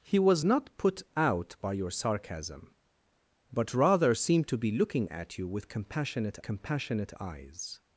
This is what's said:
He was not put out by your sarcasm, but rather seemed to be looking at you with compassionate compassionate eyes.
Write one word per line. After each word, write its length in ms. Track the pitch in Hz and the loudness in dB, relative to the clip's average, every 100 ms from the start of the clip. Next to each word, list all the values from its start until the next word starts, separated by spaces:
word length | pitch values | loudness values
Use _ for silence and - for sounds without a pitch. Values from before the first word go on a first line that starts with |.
He 180 | - 196 | 2 4
was 240 | 190 170 | 6 6
not 280 | 165 262 - - | 4 2 0 0
put 260 | 190 185 - 151 | 0 0 -8 0
out 380 | 156 90 85 - | 2 2 -4 -8
by 120 | 98 | -4
your 180 | 98 92 | -2 -4
sarcasm, 800 | - 120 104 - 82 80 71 - _ _ _ _ _ _ _ _ | -2 -2 -2 -4 -10 -10 -14 -18 _ _ _ _ _ _ _ _
but 220 | 120 113 | -4 0
rather 420 | 120 151 190 147 113 | 4 4 6 4 2
seemed 320 | - 170 156 | 4 2 2
to 100 | 120 | -2
be 140 | 117 | 0
looking 380 | 110 214 143 101 | 0 0 0 -2
at 280 | 82 82 - | -6 -10 -8
you 100 | 90 | -4
with 200 | 104 - | -6 -6
compassionate 720 | 117 101 151 143 127 107 - | -8 -6 -6 -4 -4 -4 -6
compassionate 720 | - 107 - 147 - 110 98 - | -8 -8 -4 -6 -2 -4 -4 -8
eyes. 640 | 95 73 67 69 - - _ | -10 -10 -14 -14 -14 -14 _